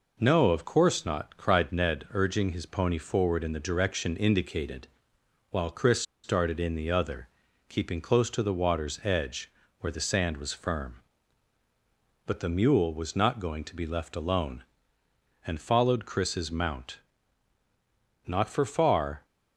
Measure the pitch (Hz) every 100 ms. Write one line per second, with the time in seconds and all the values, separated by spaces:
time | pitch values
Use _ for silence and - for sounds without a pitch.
0 | _ _ 113 165 110 82 - 151 175 -
1 | 87 76 - - - 90 78 87 87 76
2 | - 101 95 104 98 85 - - 90 82
3 | - 101 90 85 80 78 82 87 95 -
4 | 92 82 104 98 87 87 67 65 - _
5 | _ _ _ _ _ 98 85 - 127 113
6 | - _ - 95 85 80 85 82 78 90
7 | 85 64 65 _ _ _ _ - 90 87
8 | - 120 117 - 101 90 87 82 73 -
9 | 104 87 69 - - _ _ _ 85 80
10 | - 101 87 76 71 - - 78 65 60
11 | _ _ _ _ _ _ _ _ _ _
12 | _ _ - 101 90 85 123 127 82 78
13 | 80 98 107 123 87 78 76 78 80 82
14 | 78 85 80 92 73 64 - _ _ _
15 | _ _ _ _ - 80 - 117 123 123
16 | - - 92 92 78 82 85 67 - -
17 | _ _ _ _ _ _ _ _ _ _
18 | _ _ - 90 110 - 135 - 160 90
19 | 73 73 _ _ _